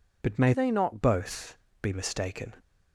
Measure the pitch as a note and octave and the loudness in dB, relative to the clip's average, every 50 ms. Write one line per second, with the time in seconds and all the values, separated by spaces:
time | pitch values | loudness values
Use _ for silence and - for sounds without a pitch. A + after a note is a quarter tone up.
0 | _ _ _ _ - B2+ G#2 - C3 B2+ B2 C4 C4 B3+ A3+ G#3 F#3+ - - G#2+ | _ _ _ _ -4 -2 2 4 4 4 4 4 2 2 2 2 0 0 -2 2
1 | - B2+ G#2 F2+ F2+ - - - - - - _ _ _ _ _ - G#2+ F#2+ F#2+ | 2 4 4 2 0 -6 -10 -12 -14 -16 -20 _ _ _ _ _ -4 -4 -4 -2
2 | - - - - G2 F#2 - - - A2+ - - _ _ _ _ _ _ | -6 -6 -4 -4 -4 -6 -6 -8 -10 -10 -12 -20 _ _ _ _ _ _